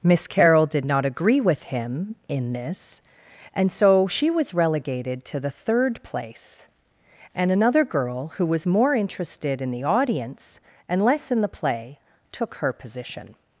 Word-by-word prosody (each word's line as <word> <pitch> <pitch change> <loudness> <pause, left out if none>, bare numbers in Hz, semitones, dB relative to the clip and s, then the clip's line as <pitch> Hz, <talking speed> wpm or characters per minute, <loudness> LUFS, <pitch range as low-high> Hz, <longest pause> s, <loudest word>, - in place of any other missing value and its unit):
Miss 175 0 +4
Carroll 160 -3 +6
did 150 -2 -2
not 135 0 +1
agree 185 - +2
with 180 - +1
him 130 - -6
in 125 -3 -3
this, 125 +9 -7 0.5
and 190 -1 +1
so 190 -1 +5
she 295 - +1
was 315 - -1
relegated 135 -7 -1
to 145 - -6
the 140 +1 -4
third 235 - -1
place, - - -11 0.7
and 180 0 +1
another 240 +11 +4
girl 135 - -4
who 180 - +1
was 165 -1 -1
more 230 +11 +3
interested 175 - -4
in 130 - -3
the 125 +1 -6
audience 155 - -1 0.3
and 180 +3 +1
less 270 +4 +1
in 235 -3 +2
the 205 - +1
play 120 - -5 0.3
took - - -6
her - - -2
position. 125 -1 -12
165 Hz, 160 wpm, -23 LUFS, 135-205 Hz, 0.7 s, Carroll